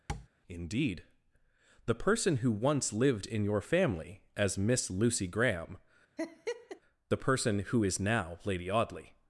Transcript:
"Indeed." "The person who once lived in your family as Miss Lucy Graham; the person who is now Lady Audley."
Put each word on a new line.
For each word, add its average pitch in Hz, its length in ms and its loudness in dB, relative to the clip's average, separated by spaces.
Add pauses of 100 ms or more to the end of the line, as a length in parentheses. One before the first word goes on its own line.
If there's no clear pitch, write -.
(480)
"Indeed." 90 540 -4 (840)
"The - 80 2
person 196 420 2
who 120 140 2
once 123 420 0
lived 113 340 2
in 107 180 0
your 104 160 2
family 98 640 0 (100)
as 101 240 0
Miss 110 320 2
Lucy 104 360 2
Graham; 92 520 -2 (1300)
the 104 80 2
person 123 420 0
who 110 240 0
is 95 160 0
now 98 460 -2
Lady 92 240 -2
Audley." 95 460 -2 (160)